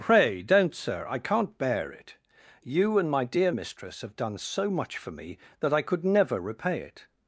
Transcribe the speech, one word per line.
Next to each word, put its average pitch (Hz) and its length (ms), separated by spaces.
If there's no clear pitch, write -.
"Pray, 135 400
don't, 180 320
sir, 87 340
I 123 120
can't 208 400
bear 101 320
it; - 240
you 196 340
and 170 140
my 139 120
dear 170 280
mistress 98 540
have 104 120
done 107 240
so 202 320
much 165 260
for - 140
me 90 280
that 139 140
I 151 100
could 170 220
never 185 360
repay 113 420
it. - 260